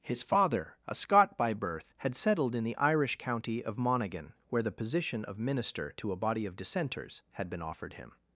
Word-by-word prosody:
His -, -, -2 dB
father, -, -, +3 dB
a -, -, -4 dB
Scot 200 Hz, -1 st, +6 dB
by 115 Hz, -2 st, +2 dB
birth, 85 Hz, -6 st, -6 dB
had 135 Hz, -2 st, -2 dB
settled 145 Hz, -, +3 dB
in 115 Hz, -, -1 dB
the 115 Hz, +1 st, -2 dB
Irish 145 Hz, -2 st, +3 dB
county 120 Hz, -1 st, -3 dB
of 110 Hz, -2 st, -6 dB
Monaghan, 110 Hz, -11 st, -1 dB, 0.2 s
where 120 Hz, -2 st, +1 dB
the 110 Hz, -, -1 dB
position 115 Hz, -, -2 dB
of 100 Hz, -, -10 dB
minister 125 Hz, +1 st, -2 dB
to 105 Hz, -, -5 dB
a 95 Hz, -, -3 dB
body 110 Hz, +1 st, -1 dB
of 90 Hz, -, -10 dB
dissenters -, -, -4 dB
had 95 Hz, -, -6 dB
been 90 Hz, -1 st, -7 dB
offered 80 Hz, -1 st, -8 dB
him. -, -, -15 dB
115 Hz, 200 wpm, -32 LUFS, 100-125 Hz, 0.2 s, Scot